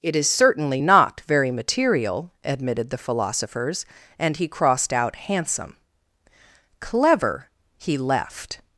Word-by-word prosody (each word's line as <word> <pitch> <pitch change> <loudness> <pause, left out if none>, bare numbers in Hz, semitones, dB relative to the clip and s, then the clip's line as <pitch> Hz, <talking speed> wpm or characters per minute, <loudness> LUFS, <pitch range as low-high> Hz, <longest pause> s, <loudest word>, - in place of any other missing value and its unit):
"It 160 -1 -2
is 150 -1 +3
certainly 150 - +3
not 190 +7 +6
very 140 -4 +2
material," 175 - -1
admitted 125 -4 -4
the 130 - -4
philosophers, 120 -2 -4 0.3
and 160 -2 -1
he 175 -1 -2
crossed 130 -3 +1
out 120 -1 -1
"handsome"; 190 -5 -4 1.0
"clever" 300 +8 +1 0.3
he 160 -6 -3
left. 135 0 -4
145 Hz, 115 wpm, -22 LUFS, 130-175 Hz, 1.0 s, not